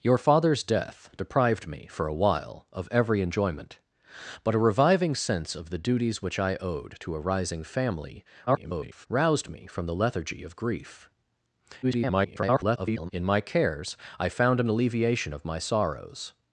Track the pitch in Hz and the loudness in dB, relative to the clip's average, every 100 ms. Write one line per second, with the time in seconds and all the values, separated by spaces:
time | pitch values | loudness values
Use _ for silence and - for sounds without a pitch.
0 | - 127 - 151 160 143 - 107 - - | 4 4 6 6 6 2 2 0 0 -12
1 | - - 95 139 120 113 80 73 - - | -20 -10 -2 2 2 2 -4 -12 -12 -4
2 | 78 78 101 78 - - _ 95 92 120 | -4 2 2 2 -4 -16 _ -10 0 0
3 | 113 107 90 104 98 73 - - _ _ | 4 2 2 0 0 -2 -12 -20 _ _
4 | _ - - - - 110 113 104 147 190 | _ -18 -16 -4 0 4 4 6 6 6
5 | 175 131 - 92 80 - 80 85 101 123 | 2 0 -2 -2 -4 -10 -6 -4 0 0
6 | 120 104 92 - 95 95 92 78 - - | 0 -2 -4 -2 -2 -2 -4 -6 -8 -12
7 | - 80 82 95 87 82 78 - 127 85 | -8 -4 -2 -2 -2 -6 -6 -2 -2 -4
8 | 71 - _ - - - - 85 - - | -8 -14 _ -10 -2 -2 -2 -6 -8 -14
9 | - 120 160 151 - - - - 85 87 | -4 0 2 0 -4 -14 -10 -6 -4 0
10 | 117 92 78 90 82 - 117 82 - - | 0 0 -6 -10 -12 -6 -4 -4 -8 -20
11 | - _ _ _ _ _ _ - - 123 | -20 _ _ _ _ _ _ -4 0 0
12 | 123 95 101 98 - 131 101 117 95 107 | 2 2 2 0 2 2 2 0 0 -2
13 | 87 90 92 101 - 170 117 73 87 - | -4 -2 2 2 2 2 2 0 -8 -10
14 | - - 90 - 123 123 120 110 123 117 | -16 -4 -4 2 2 4 2 2 0 2
15 | 117 120 - 73 80 80 - 110 90 65 | 0 0 -4 -8 -6 -6 -2 0 0 -4
16 | 50 - - _ _ | -12 -14 -16 _ _